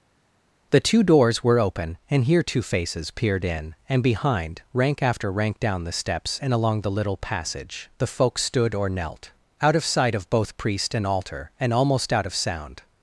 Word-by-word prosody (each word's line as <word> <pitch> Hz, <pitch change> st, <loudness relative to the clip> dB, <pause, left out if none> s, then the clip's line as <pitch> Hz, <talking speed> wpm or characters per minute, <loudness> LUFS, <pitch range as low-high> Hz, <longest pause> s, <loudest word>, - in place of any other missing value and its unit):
The -, -, +8 dB
two 225 Hz, +1 st, +5 dB
doors 150 Hz, -, +6 dB
were 120 Hz, -1 st, +5 dB
open, 90 Hz, -5 st, -2 dB
and 140 Hz, -4 st, +3 dB
here 170 Hz, +4 st, +4 dB
two 130 Hz, -, -1 dB
faces 85 Hz, -5 st, -3 dB
peered 95 Hz, -3 st, -2 dB
in; 80 Hz, -3 st, -5 dB
and 130 Hz, -2 st, +1 dB
behind, 90 Hz, -8 st, 0 dB
rank 130 Hz, +2 st, +1 dB
after 120 Hz, -5 st, 0 dB
rank 105 Hz, +1 st, -2 dB
down 95 Hz, -8 st, -2 dB
the 85 Hz, -, -8 dB
steps -, -, -3 dB
and 130 Hz, -3 st, 0 dB
along 110 Hz, -2 st, +1 dB
the 105 Hz, -, -3 dB
little 100 Hz, -1 st, -2 dB
passage, -, -, -7 dB
the -, -, 0 dB
folk -, -, 0 dB
stood 115 Hz, -2 st, +1 dB
or 100 Hz, 0 st, -1 dB
knelt, 90 Hz, -4 st, -7 dB, 0.3 s
out 150 Hz, +2 st, +5 dB
of 165 Hz, -, +2 dB
sight 120 Hz, -, +2 dB
of 95 Hz, -7 st, -5 dB
both 110 Hz, -3 st, 0 dB
priest 100 Hz, -3 st, -2 dB
and 110 Hz, -5 st, -1 dB
altar, 95 Hz, -1 st, -4 dB
and 130 Hz, -4 st, 0 dB
almost 130 Hz, 0 st, +2 dB
out -, -, +1 dB
of -, -, -8 dB
sound. -, -, -4 dB
110 Hz, 195 wpm, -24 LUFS, 95-125 Hz, 0.3 s, The